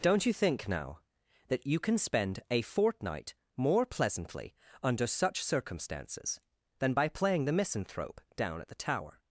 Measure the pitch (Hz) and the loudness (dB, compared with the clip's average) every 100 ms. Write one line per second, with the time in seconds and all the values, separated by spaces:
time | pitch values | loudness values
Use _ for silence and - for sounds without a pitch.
0 | 175 202 247 208 196 127 - 85 69 76 | 6 4 2 2 2 2 -2 -2 -4 -12
1 | _ _ _ _ _ 131 139 160 - 220 | _ _ _ _ _ -2 0 0 2 2
2 | - 117 98 95 - 120 - - 214 - | 2 0 0 -4 0 0 0 2 2 0
3 | 98 76 - - _ - 131 202 247 - | -6 -6 -10 -20 _ -2 2 2 0 0
4 | 113 - 82 - - _ - - 135 120 | -2 -2 -8 -10 -12 _ -20 -4 -2 0
5 | 120 - 185 - - 143 - 85 - 73 | 0 2 0 0 -2 -2 -2 -10 -6 -8
6 | - - - - _ _ _ _ 131 131 | -8 -8 -6 -8 _ _ _ _ 0 2
7 | 156 - 196 180 139 170 196 104 92 - | 0 0 0 2 2 0 0 -4 -4 -6
8 | 67 - _ - 101 82 - - - 123 | -8 -8 _ -4 -4 -4 -10 -8 -4 -4
9 | 78 _ _ | -6 _ _